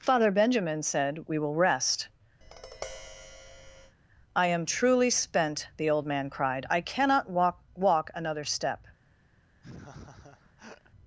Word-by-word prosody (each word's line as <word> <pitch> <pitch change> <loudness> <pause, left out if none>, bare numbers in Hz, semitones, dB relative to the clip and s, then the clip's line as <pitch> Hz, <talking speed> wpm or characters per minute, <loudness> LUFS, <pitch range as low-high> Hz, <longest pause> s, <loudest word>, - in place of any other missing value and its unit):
Father 245 -6 +4
Benjamin 205 -7 +1
said, 145 0 -1
"We 160 - -3
will 150 -1 -3
rest." 160 -7 +2 2.3
"I 180 - +4
am 170 -1 0
truly 250 +7 +3
spent!" 155 -9 0
the 155 -1 -1
old 150 0 0
man 140 -1 -3
cried. 135 -2 -3
"I - - +2
cannot 275 +6 +1
walk 180 -1 0
walk 180 -4 +1
another 155 -3 -6
step." - - -3
165 Hz, 110 wpm, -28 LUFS, 150-205 Hz, 2.3 s, Father